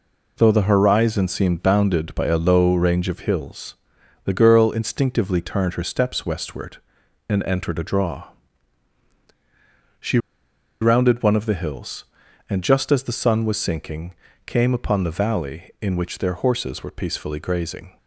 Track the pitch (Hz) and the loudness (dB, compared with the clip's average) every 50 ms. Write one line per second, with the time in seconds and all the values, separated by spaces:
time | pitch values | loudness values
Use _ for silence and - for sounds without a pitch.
0 | _ _ _ _ _ _ _ - 117 110 104 107 95 101 104 98 98 101 101 110 | _ _ _ _ _ _ _ 4 4 6 6 4 4 4 4 6 6 6 4 4
1 | 117 113 107 107 95 90 - - 98 90 87 85 - 95 98 104 101 101 92 82 | 2 2 2 0 -2 -2 0 0 2 2 0 2 2 2 4 4 2 2 0 0
2 | 80 80 - - 69 69 85 82 82 90 90 90 90 90 90 87 87 87 87 90 | -2 -4 -4 -4 0 0 0 2 2 4 4 4 4 4 2 2 2 2 2 0
3 | 87 92 82 - - - 98 80 69 - - - - - - _ _ _ _ _ | -2 -4 -6 -4 -2 -2 -2 -2 -4 -10 -14 -16 -18 -18 -20 _ _ _ _ _
4 | _ _ _ _ _ - 95 - 113 113 113 113 113 113 - 113 113 - - - | _ _ _ _ _ -6 2 4 6 6 8 6 4 4 0 -2 -6 -6 -2 -2
5 | 139 127 - 123 101 95 92 87 85 - - 101 95 90 - - 87 - - - | -2 0 0 -2 0 2 0 -2 -2 -2 -2 0 0 0 -2 -4 -8 -6 -2 -2
6 | 127 123 - - - 85 80 - - - - - - - - - _ _ _ _ | -2 -2 -2 -6 -4 -4 -4 -4 -6 -12 -10 -10 -12 -12 -14 -20 _ _ _ _
7 | _ _ _ _ _ - 104 101 - - 95 90 - - 82 87 82 - - 98 | _ _ _ _ _ -2 -2 0 0 0 -2 -2 -2 -4 -4 -4 -2 0 0 0
8 | 98 87 71 65 - - _ _ _ _ _ _ _ _ _ _ _ _ _ _ | 0 0 -4 -8 -12 -18 _ _ _ _ _ _ _ _ _ _ _ _ _ _
9 | _ _ _ _ _ _ _ _ _ _ _ _ _ _ _ _ _ _ _ _ | _ _ _ _ _ _ _ _ _ _ _ _ _ _ _ _ _ _ _ _
10 | - - - 120 - _ _ _ _ _ _ _ _ _ _ _ 113 113 117 123 | -6 0 0 0 0 _ _ _ _ _ _ _ _ _ _ _ 2 2 4 4
11 | 127 123 120 120 - 104 104 107 110 113 101 82 87 78 69 62 - - - - | 4 2 2 4 2 2 2 2 0 -2 -4 -2 -4 -6 -6 -8 -12 -14 -14 -16
12 | - _ _ _ _ _ _ _ _ _ 101 95 90 - 135 135 - - 147 131 | -18 _ _ _ _ _ _ _ _ _ -4 -4 2 2 0 0 2 0 -2 -2
13 | - - 113 - - 120 110 110 113 107 104 - - - 82 80 - - 80 78 | 0 -6 -8 -2 0 0 0 0 -2 -4 -4 -4 -4 -4 -6 -6 -6 -10 -10 -10
14 | 82 87 - _ _ _ _ _ _ - - 120 120 123 127 - - - 104 98 | -10 -12 -14 _ _ _ _ _ _ -4 -2 0 0 0 -2 -2 -2 -2 0 0
15 | 92 87 82 - 101 113 113 92 76 69 69 - - - _ _ - 101 90 87 | 0 -2 -2 -2 -2 -2 -2 -2 -4 -6 -10 -12 -16 -20 _ _ -4 -2 -2 -2
16 | 87 - - - - 90 87 - - 127 123 - - - - - - 76 _ - | -4 -4 -6 -4 -4 -4 -2 0 -2 -2 -2 -2 -4 -8 -8 -8 -12 -12 _ -6
17 | 92 85 82 80 - 76 76 76 - - 90 87 85 82 - 85 80 85 _ _ | -6 -6 -6 -6 -8 -8 -8 -6 -4 -4 -4 -2 -4 -6 -8 -14 -16 -18 _ _
18 | _ | _